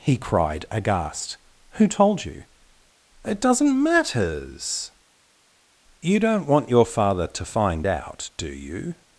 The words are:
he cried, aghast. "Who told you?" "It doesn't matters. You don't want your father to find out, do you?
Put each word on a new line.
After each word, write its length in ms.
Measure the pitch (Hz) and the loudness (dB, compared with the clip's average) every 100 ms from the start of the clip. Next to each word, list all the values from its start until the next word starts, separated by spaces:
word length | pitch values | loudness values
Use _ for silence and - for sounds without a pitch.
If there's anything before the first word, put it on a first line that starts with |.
he 160 | - 127 | 0 -2
cried, 480 | - 98 78 78 - | 0 0 0 -4 -6
aghast. 680 | 110 101 95 76 - - - _ _ _ | -4 -2 -2 -4 -10 -12 -14 _ _ _
"Who 140 | - 214 | 0 0
told 380 | - 202 196 | 4 2 2
you?" 200 | 82 - - _ _ _ _ _ _ _ | -8 -14 -20 _ _ _ _ _ _ _
"It 160 | - 208 | -8 0
doesn't 440 | 254 247 294 262 | 2 4 2 2
matters. 1080 | 311 339 320 120 87 76 67 67 - - - _ _ _ _ _ _ _ _ _ _ _ | 2 2 0 -2 -2 -4 -10 -12 -8 -8 -8 _ _ _ _ _ _ _ _ _ _ _
You 180 | 165 208 | 0 2
don't 280 | 226 214 143 | 2 0 2
want 220 | 143 131 | 2 6
your 180 | 120 113 | 4 4
father 400 | - 101 92 82 | 4 2 2 -2
to 180 | - | -6
find 420 | 82 113 101 80 92 | -4 0 0 2 0
out, 440 | 80 - - - - | -2 -6 -14 -14 -10
do 100 | 78 | -10
you? 480 | 69 71 90 156 170 _ | -10 -10 -8 -8 -12 _